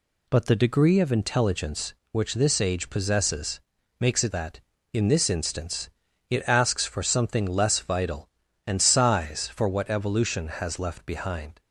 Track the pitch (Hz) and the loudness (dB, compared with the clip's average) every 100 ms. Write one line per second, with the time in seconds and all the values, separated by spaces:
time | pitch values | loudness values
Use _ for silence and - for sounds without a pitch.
0 | _ _ _ 123 - 107 120 143 156 190 | _ _ _ 2 4 4 4 4 6 6
1 | 160 117 104 127 110 92 80 76 - - | 4 0 0 0 2 0 -4 -6 -10 -14
2 | _ 110 107 113 147 - 95 90 - 107 | _ -4 -2 0 2 2 0 0 -4 -4
3 | 98 104 98 76 76 - _ _ _ _ | 0 0 0 -4 -8 -10 _ _ _ _
4 | 123 - 117 90 80 - _ _ _ 113 | 0 2 -2 -4 -8 -12 _ _ _ 0
5 | 104 160 - 85 - - 85 - - _ | 2 2 2 -2 -2 -6 -8 -10 -12 _
6 | _ _ _ 123 - 120 123 - - - | _ _ _ -4 2 2 2 -2 -6 -4
7 | - 127 117 117 98 92 107 - - 90 | -2 0 0 -2 0 0 2 0 -2 -2
8 | 90 78 - _ _ _ - 95 - 135 | -2 -6 -12 _ _ _ -4 0 2 4
9 | 123 101 78 78 - - 107 95 98 107 | 4 2 -2 -10 -10 -4 -2 -2 -2 -2
10 | 101 104 117 98 80 - 87 - 90 - | 0 0 0 -2 -6 -6 -6 -4 -6 -6
11 | - 82 95 85 76 - _ | -10 -6 -6 -6 -8 -18 _